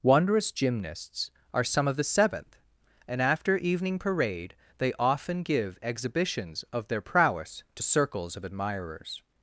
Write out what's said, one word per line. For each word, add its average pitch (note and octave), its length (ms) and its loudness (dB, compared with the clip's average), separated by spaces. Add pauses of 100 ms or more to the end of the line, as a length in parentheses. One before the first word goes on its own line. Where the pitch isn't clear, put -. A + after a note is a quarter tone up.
Wondrous F#3 480 6
gymnasts A2 800 -4 (220)
are B2 100 2
some C#3+ 240 0
of C#3 80 0
the D3 80 0
Seventh, F#3 540 0 (500)
and B2+ 140 -2
after D#3 360 2
evening F3+ 420 0
parade A2+ 560 -2 (240)
they B2+ 180 0
often D3 460 0
give A2 380 0
exhibitions A#2 920 -4
of A#2 140 -4
their G#2+ 140 -2
prowess A2 640 0 (120)
to - 80 -8
circles G2+ 560 0
of F#2 80 -10
admirers. F#2+ 760 -6 (200)